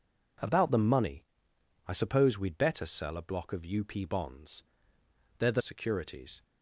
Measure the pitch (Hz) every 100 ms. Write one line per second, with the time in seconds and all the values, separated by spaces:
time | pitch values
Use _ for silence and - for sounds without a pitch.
0 | _ _ _ _ 107 165 165 123 107 131
1 | 95 69 _ _ _ _ _ _ - 90
2 | 107 135 135 101 95 80 151 - 82 -
3 | 76 82 82 92 - 90 85 104 104 104
4 | 92 98 73 65 76 - _ _ _ _
5 | _ _ _ _ 117 117 - - 113 98
6 | 78 69 64 - _ _